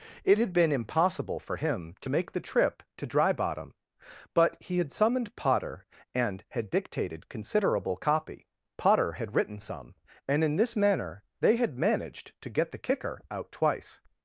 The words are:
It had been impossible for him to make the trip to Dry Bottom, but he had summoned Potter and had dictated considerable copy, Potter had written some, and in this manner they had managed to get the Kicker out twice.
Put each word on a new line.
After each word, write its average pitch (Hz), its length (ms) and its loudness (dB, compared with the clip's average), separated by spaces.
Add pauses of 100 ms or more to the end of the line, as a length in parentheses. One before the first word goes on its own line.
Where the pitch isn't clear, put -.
(240)
It 202 160 6
had 220 120 0
been 170 200 4
impossible 123 680 0
for 90 180 -6
him 95 440 -2
to - 80 -6
make 156 240 0
the 180 80 -2
trip - 420 0 (140)
to 143 100 -8
Dry 151 280 2
Bottom, 80 400 -4 (580)
but 165 260 4
he 180 200 -4
had 160 120 0
summoned 240 460 0
Potter 95 480 0 (300)
and 107 280 -2 (100)
had 110 180 -4
dictated 95 580 -4
considerable 107 720 0
copy, - 480 -2 (320)
Potter 139 340 4
had 104 220 -6
written 104 260 -2
some, 67 360 -12 (300)
and 147 160 2
in 151 140 2
this 220 180 0
manner 131 480 0 (180)
they 208 160 4
had 190 220 -2
managed 135 640 -2
to - 80 -10
get 139 220 0
the - 80 -10
Kicker - 420 -4 (100)
out 101 220 -6
twice. - 480 -2 (240)